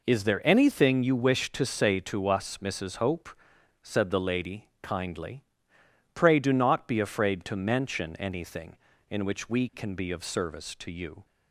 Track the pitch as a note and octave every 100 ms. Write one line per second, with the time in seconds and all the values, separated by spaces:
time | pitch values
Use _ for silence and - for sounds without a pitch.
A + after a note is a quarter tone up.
0 | - A#2 G#2 G2 D3 G#3+ C#4+ - C#3 C3
1 | B2+ C3 B2+ B2+ - - C3 - A#2 F#2+
2 | - G#2+ F#2+ F#2+ - - G2 - F#2+ -
3 | A#2 E3 - - _ _ _ _ - B2
4 | F#2+ F#2+ F#2 F2+ F2 G#2 _ _ - G2
5 | F#2 E2+ E2 C3 _ _ _ _ _ _
6 | _ - E3+ D3+ C3+ C3 B2+ D#3 - A2+
7 | G2+ - G#2 F#2+ - G2+ G2 B2+ C3+ -
8 | D#2+ E2 G2 F#2 E2+ F2 E2 - _ _
9 | _ G#2 G2 G2+ - A#2+ B2 - G#2+ F#2
10 | F2+ E2+ - G#2+ F2 D2+ - - - E2+
11 | E2+ F2 - _ _